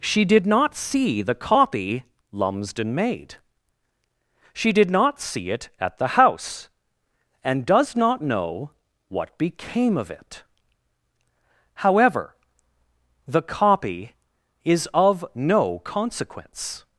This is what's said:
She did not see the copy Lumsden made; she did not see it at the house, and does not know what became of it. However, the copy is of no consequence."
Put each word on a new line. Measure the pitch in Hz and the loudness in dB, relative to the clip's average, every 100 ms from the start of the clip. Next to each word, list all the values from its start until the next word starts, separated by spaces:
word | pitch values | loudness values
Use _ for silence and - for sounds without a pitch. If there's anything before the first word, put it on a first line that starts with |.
She | - 214 | -2 0
did | 190 214 190 | 4 4 4
not | 214 294 | 0 0
see | - - 277 247 170 | -4 -4 -2 0 0
the | 190 | -2
copy | 123 - 220 254 113 95 120 - _ _ | -4 2 4 4 0 -4 -6 -8 _ _
Lumsden | 101 95 98 104 - 110 | -2 -2 -2 -8 -6 -4
made; | 135 233 160 - - _ _ _ _ _ _ _ _ _ _ _ | -2 -4 -6 -12 -20 _ _ _ _ _ _ _ _ _ _ _
she | - 226 | -2 0
did | 208 196 | 2 2
not | 185 269 - | 2 0 -2
see | - 117 90 | -10 -8 -6
it | 117 - _ | -6 -8 _
at | 92 _ | -8 _
the | 127 - | 0 6
house, | 262 87 - - - _ _ _ _ _ _ _ | 4 4 -12 -14 -18 _ _ _ _ _ _ _
and | 135 131 | -4 -2
does | 123 208 285 | 2 2 2
not | 233 226 247 | 0 0 0
know | 151 107 85 85 147 _ _ _ _ | -2 -2 -2 -6 -12 _ _ _ _
what | 92 80 _ | -6 -6 _
became | 165 - - 233 247 170 | -6 -6 -8 -2 0 0
of | 90 | -4
it. | 76 _ - _ _ _ _ _ _ _ _ _ _ _ _ _ | -12 _ -20 _ _ _ _ _ _ _ _ _ _ _ _ _
However, | - 196 196 247 135 80 _ _ _ _ _ _ _ _ _ - | -2 2 4 4 2 -8 _ _ _ _ _ _ _ _ _ -2
the | 156 | -2
copy | - - 208 196 110 87 107 _ _ _ _ _ | -2 0 4 4 0 -8 -12 _ _ _ _ _
is | - 170 - | 0 0 2
of | 160 196 185 170 117 | 4 4 2 -6 -4
no | 143 208 101 87 | 0 2 2 -4
consequence." | - 208 233 - - - - - - - _ | -6 -4 -4 -6 -10 -10 -18 -14 -12 -14 _